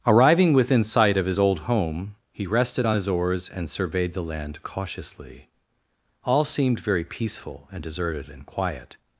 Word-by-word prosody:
Arriving 150 +10 +7
within 130 -3 +4
sight 110 -2 +4
of 95 -1 +1
his 95 +1 -1
old 100 -4 +3
home, 95 -2 -2 0.2
he 100 - -7
rested 120 +3 +1
on 110 -1 +2
his 100 -2 -1
oars 90 0 -1
and 85 -4 -6
surveyed 90 -1 -2
the 90 - -5
land 75 -2 -8
cautiously. 95 0 -10 0.7
All 135 +4 +4
seemed 140 -5 0
very 95 -6 0
peaceful 85 - -7
and 95 -3 -9
deserted 80 -2 -5
and 70 -1 -17
quiet. - - -6
95 Hz, 165 wpm, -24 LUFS, 85-115 Hz, 0.7 s, Arriving